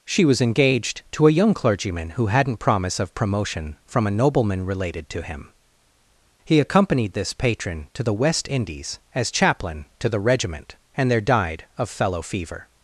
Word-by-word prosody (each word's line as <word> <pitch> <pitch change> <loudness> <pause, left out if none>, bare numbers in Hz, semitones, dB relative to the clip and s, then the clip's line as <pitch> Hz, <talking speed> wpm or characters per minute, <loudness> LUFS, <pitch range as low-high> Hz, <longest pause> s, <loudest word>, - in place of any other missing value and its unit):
She 195 - +3
was 135 -4 +4
engaged 125 0 +2
to 155 -1 +6
a - - +8
young 195 +7 +5
clergyman 95 - -2
who 115 +7 -1
hadn't 135 +3 +2
promise 90 -3 0
of 95 -4 -4
promotion 100 -8 -3
from 120 -5 0
a - - 0
nobleman 105 -5 +1
related 90 -4 -5
to - - -7
him. - - -13 0.9
He 160 - +4
accompanied 135 - +3
this 100 -2 -4
patron 85 - -3
to - - -4
the 115 -4 -1
West 155 +9 +1
Indies 95 - -5 0.2
as - - -1
chaplain 75 -2 +1
to 120 - 0
the 115 -2 -2
regiment, 105 - -1 0.2
and 130 -3 +1
there 115 -2 +3
died 105 -8 0
of - - -2
fellow 90 -4 -2
fever. 85 0 -8
105 Hz, 175 wpm, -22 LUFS, 90-130 Hz, 0.9 s, a